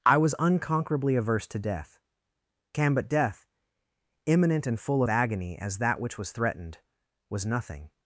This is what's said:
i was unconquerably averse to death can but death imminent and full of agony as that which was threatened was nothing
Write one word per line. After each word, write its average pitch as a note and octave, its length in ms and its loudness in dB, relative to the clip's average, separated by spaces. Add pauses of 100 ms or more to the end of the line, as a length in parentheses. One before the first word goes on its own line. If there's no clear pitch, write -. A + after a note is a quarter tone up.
i C3 120 8
was D#3 220 4
unconquerably D#3 760 0
averse A2+ 320 0
to - 120 -8
death G2+ 400 -6 (720)
can D3 200 2
but B2 140 0
death C3+ 380 -2 (800)
imminent D#3+ 400 4
and A#2 140 -2
full C#3 240 0
of A#2 100 2
agony G#2+ 480 0
as G2 220 -6
that A#2 200 0
which A#2+ 200 -8
was G2+ 120 -8
threatened F2 480 -4 (500)
was G2 160 -4
nothing G2 440 -6 (180)